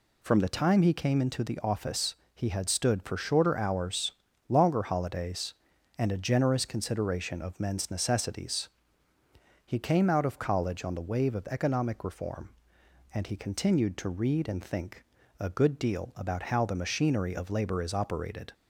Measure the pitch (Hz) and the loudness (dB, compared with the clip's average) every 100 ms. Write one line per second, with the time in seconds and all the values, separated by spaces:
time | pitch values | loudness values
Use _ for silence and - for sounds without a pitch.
0 | _ _ - 113 92 - 156 202 175 - | _ _ 2 2 4 2 4 6 6 4
1 | 143 139 127 - 117 117 107 104 - - | 0 2 0 -2 -4 -2 0 0 -2 -4
2 | - - _ - 117 92 90 - 127 98 | -4 -6 _ -4 -2 -2 -2 0 2 2
3 | - 92 - 147 170 - 101 95 90 - | -2 -6 2 4 4 2 0 0 -2 -4
4 | - _ _ _ _ 127 175 131 - 90 | -6 _ _ _ _ 4 4 2 0 -2
5 | 87 90 87 90 - - _ _ _ - | -2 -4 -6 -6 -8 -12 _ _ _ -2
6 | 113 95 95 123 131 131 - 113 - 113 | -2 0 2 4 4 2 -2 -4 -2 0
7 | 101 90 - 87 85 - 101 98 - 92 | 0 0 -4 -6 -8 -4 -4 -2 -4 -4
8 | - - - - - - - _ _ _ | 0 0 0 -8 -6 -6 -8 _ _ _
9 | _ _ _ _ _ _ _ 123 - 170 | _ _ _ _ _ _ _ -4 2 4
10 | 190 156 143 - - 95 90 87 92 87 | 6 4 2 -4 0 2 2 -2 -4 -4
11 | 85 117 135 107 - 131 151 127 120 110 | -2 0 0 -2 -6 -2 0 0 -2 -4
12 | 95 - 87 - - - _ _ _ - | -8 -6 -8 -8 -12 -18 _ _ _ -20
13 | - 113 92 101 101 101 196 175 107 92 | -8 -6 -4 -6 -6 0 2 4 2 0
14 | 98 90 120 156 151 92 - 98 87 - | -6 -2 0 0 -2 -6 -4 -6 -6 -14
15 | _ _ _ _ 95 - 147 139 120 90 | _ _ _ _ -6 2 2 4 -2 -2
16 | 87 - 92 90 - 120 113 92 87 - | -6 -6 -4 -4 0 0 0 -2 -2 0
17 | 151 123 92 90 90 107 101 92 85 98 | 2 2 0 -4 -4 -2 0 -2 -2 -2
18 | 104 82 87 90 - - | -2 -4 -6 -8 -14 -18